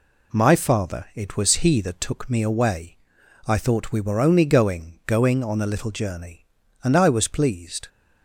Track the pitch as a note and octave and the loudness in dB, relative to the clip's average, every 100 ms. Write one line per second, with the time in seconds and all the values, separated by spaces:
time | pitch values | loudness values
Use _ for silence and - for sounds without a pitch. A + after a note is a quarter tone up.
0 | _ _ _ G#2+ A#2 E3 - A#2 F2 A#1+ | _ _ _ 2 4 4 2 0 -2 -10
1 | - - G2+ - G2+ - E3+ C3 F#2 - | -12 -12 -8 -2 0 2 2 2 -2 -8
2 | - B2+ - A#2 G#2+ A2 A#2+ F2 E2+ _ | -8 -6 -4 -2 -2 0 0 -2 -10 _
3 | _ _ _ _ - G#2+ - A2+ - A2+ | _ _ _ _ -2 -2 0 -2 -2 -4
4 | G#2 G#2 D3 F3 D3+ C#3+ G#2 F2 E2 - | -2 0 4 4 6 4 4 -2 -12 -14
5 | - A2+ B2+ B2+ A#2 G#2+ G#2 G#2 A2+ G#2 | -2 2 2 0 -2 -2 -2 -4 -6 -6
6 | G#2 F2 F2 E2+ _ _ _ _ B2 D3+ | -8 -8 -14 -18 _ _ _ _ 0 4
7 | F#3 A2+ - - D3 F2 E2 - - _ | 4 2 -2 0 -2 -2 -12 -14 -14 _
8 | _ _ | _ _